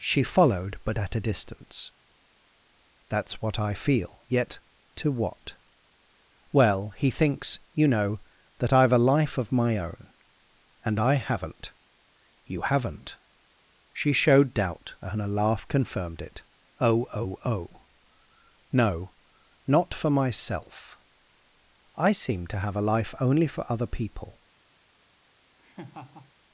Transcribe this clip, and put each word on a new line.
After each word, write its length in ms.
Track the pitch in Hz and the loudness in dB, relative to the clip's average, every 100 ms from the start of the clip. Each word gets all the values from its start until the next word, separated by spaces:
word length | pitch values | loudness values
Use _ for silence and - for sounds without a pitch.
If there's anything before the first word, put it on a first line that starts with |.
She 200 | - 139 | 0 0
followed, 560 | 127 - 156 95 95 - | 2 4 4 4 -4 -6
but 140 | - 110 | -4 -4
at 180 | 98 | -2
a 40 | 113 | -2
distance. 720 | 104 101 - - - - - _ _ _ _ _ _ _ _ _ _ _ _ | -2 -2 -4 -10 -12 -10 -10 _ _ _ _ _ _ _ _ _ _ _ _
"That's 300 | 107 - - | -4 -4 -4
what 200 | 110 107 | -4 -2
I 160 | 107 | -4
feel. 480 | 101 - 127 - - _ | -2 0 0 -2 -14 _
Yet 300 | 123 120 - _ _ _ | -2 -2 -8 _ _ _
to 160 | - 151 | -4 -2
what?" 460 | 127 98 - - - _ _ _ _ _ _ _ _ _ | 0 -4 -4 -16 -16 _ _ _ _ _ _ _ _ _
"Well, 380 | 143 117 98 104 - | 4 6 4 -4 -2
he 140 | 139 | -2
thinks, 480 | - 156 - - - - | 2 0 2 -4 -6 -6
you 160 | - 151 | 2 2
know, 320 | 113 101 104 - _ _ _ | 4 0 -2 -10 _ _ _
that 160 | 120 | 2
I've 180 | 131 131 | 6 6
a 60 | 120 | 6
life 400 | 120 147 151 - | 4 4 0 -2
of 140 | 113 | -2
my 260 | 127 117 107 | 0 2 0
own. 340 | 110 - - _ _ _ _ _ _ _ | -4 -10 -18 _ _ _ _ _ _ _
And 160 | 110 104 | -2 0
I 160 | 113 | 2
haven't!" 560 | 143 - 117 82 - - _ _ _ _ _ _ _ | 0 -2 -6 -6 -12 -18 _ _ _ _ _ _ _
"You 180 | - 95 | -10 -6
haven't?" 560 | - 139 117 73 67 - _ _ _ _ _ _ _ | -2 -2 -4 -10 -16 -18 _ _ _ _ _ _ _
She 180 | - 147 | -4 -2
showed 440 | 135 - 139 139 | 2 6 6 4
doubt, 400 | 113 92 - - - | 0 -2 -4 -14 -12
and 200 | - 107 | -6 -4
a 60 | 101 | -2
laugh 400 | 104 107 113 - | 0 0 0 0
confirmed 520 | 139 123 101 87 82 | -2 0 -4 -6 -8
it. 260 | 82 - _ _ _ _ | -12 -14 _ _ _ _
"Oh, 260 | 117 113 123 | 2 2 0
oh, 240 | 110 95 95 | -6 -6 -6
oh!" 380 | 127 104 82 - _ _ _ _ _ _ _ _ _ | -4 -4 -6 -16 _ _ _ _ _ _ _ _ _
"No, 420 | 127 110 85 92 _ _ _ _ _ - | 2 2 0 -8 _ _ _ _ _ 2
not 260 | 147 175 | 2 2
for 160 | - 156 | -4 0
myself. 880 | 143 131 104 - 87 - - - - _ _ _ _ _ _ _ _ _ | 2 2 0 -2 -4 -8 -20 -20 -20 _ _ _ _ _ _ _ _ _
I 160 | - 175 | 0 0
seem 360 | 208 - 95 87 | 2 -2 -4 -4
to 100 | 101 | -4
have 180 | 104 | -4
a 60 | 101 | -2
life 320 | 104 110 113 - | 0 0 -2 -2
only 260 | 127 143 | 2 2
for 260 | 165 - - | 2 -2 -6
other 140 | 113 | -4
people." 560 | 120 - 107 - - - _ _ _ _ _ _ _ _ _ _ _ _ _ - 160 165 135 165 - _ _ | -2 -4 -6 -8 -14 -18 _ _ _ _ _ _ _ _ _ _ _ _ _ -18 -18 -18 -20 -20 -20 _ _